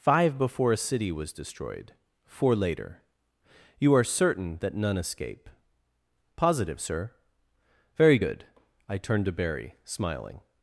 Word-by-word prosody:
"Five 160 -4 +4
before 130 -2 +2
a 110 - +3
city 110 -5 -1
was 75 -1 -7
destroyed, - - -11 0.3
four 130 -3 +2
later." 90 -7 -4 0.7
"You 145 +1 +5
are 125 -3 +7
certain 95 - +1
that 100 0 -4
none 105 -1 0
escape?" 90 - -7 0.9
"Positive, 130 - +1
sir." - - -5 0.8
"Very 155 -5 +8
good." - - -3 0.4
I 100 - -4
turned 100 +2 -1
to 95 - 0
Barry, 85 -3 -5
smiling. - - -6
105 Hz, 130 wpm, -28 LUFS, 95-135 Hz, 0.9 s, Very